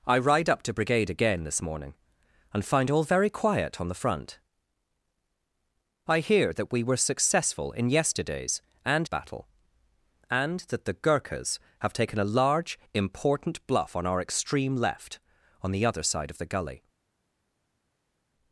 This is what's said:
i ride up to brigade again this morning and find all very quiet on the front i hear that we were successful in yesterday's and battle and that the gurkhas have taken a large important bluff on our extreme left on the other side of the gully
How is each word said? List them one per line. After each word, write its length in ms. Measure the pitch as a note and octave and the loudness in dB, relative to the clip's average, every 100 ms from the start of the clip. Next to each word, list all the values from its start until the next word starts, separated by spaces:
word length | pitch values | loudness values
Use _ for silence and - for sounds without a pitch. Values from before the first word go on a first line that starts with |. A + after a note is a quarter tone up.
| - | 2
i 100 | B2+ | 2
ride 320 | C3 D3+ E3+ | 4 4 4
up 140 | - | 0
to 100 | - | -2
brigade 380 | A2 G#2+ A#2+ F#2+ | -2 2 2 2
again 320 | E2 A2+ F2+ | 2 2 2
this 180 | D2+ - | -2 -4
morning 320 | E2+ D#2 C#2 - _ _ _ _ _ | -4 -6 -8 -14 _ _ _ _ _
and 120 | G#2+ | -4
find 240 | - C#3 C3 | 0 2 4
all 140 | D3+ | 2
very 260 | D#3 F#3 G#3 | 4 2 2
quiet 500 | - A3 D#3+ D#2 - | 0 0 2 -2 -4
on 80 | F2 | -6
the 120 | F2 | -2
front 400 | B2+ D#2+ A#1 - _ _ _ _ _ _ _ _ _ _ _ _ _ _ _ _ - | -2 -2 -6 -18 _ _ _ _ _ _ _ _ _ _ _ _ _ _ _ _ 0
i 140 | E3 | 0
hear 320 | D#3+ G#3 G#2+ | 4 4 4
that 180 | E2 G2+ | 0 -2
we 120 | B2 | 0
were 140 | A#2 B2+ | 2 2
successful 760 | - C3 - F#3+ - - C#2+ | 0 2 2 2 0 -4 -6
in 200 | - A#2+ | -2 2
yesterday's 720 | D3 D#3 - E2 C#2 B1+ - _ _ | 2 2 -2 -4 -4 -4 -6 _ _
and 240 | B2 D3+ | -2 -2
battle 420 | E3 D2+ - - - _ _ _ _ _ _ _ _ | -2 -6 -6 -14 -14 _ _ _ _ _ _ _ _
and 320 | B2 C#3+ F3+ - | -2 -2 -6 -6
that 180 | A#2+ - | -6 -4
the 80 | |
gurkhas 680 | - D#3 D3 - C2 - - _ _ | -2 2 2 0 -8 -6 -8 _ _
have 120 | G#2+ | -6
taken 260 | - A2+ G#2+ | -2 0 0
a 140 | G2+ | 0
large 480 | A#2 C3+ D3+ E3 - _ | 2 2 2 -2 -14 _
important 720 | G#2+ F#2+ - C#3+ C#3+ - - - | -2 -2 0 0 0 -2 -8 0
bluff 260 | A#2+ D2 | 0 0
on 120 | F2+ F2 | -2 0
our 140 | F2+ | -2
extreme 540 | F2 - - C#3+ C3 | -2 -6 -2 0 0
left 460 | C3 A2+ - - - _ _ _ _ | 0 -2 -4 -16 -20 _ _ _ _
on 80 | F#2+ | -4
the 160 | F#2+ A#2 | 0 0
other 160 | E2 | 0
side 280 | D#2 D#2 D2+ | -4 -4 -6
of 80 | - | -8
the 80 | E2 | -6
gully 360 | G2 D#2 C2 _ _ _ _ _ _ _ _ _ _ _ _ _ _ _ _ _ | -4 -4 -10 _ _ _ _ _ _ _ _ _ _ _ _ _ _ _ _ _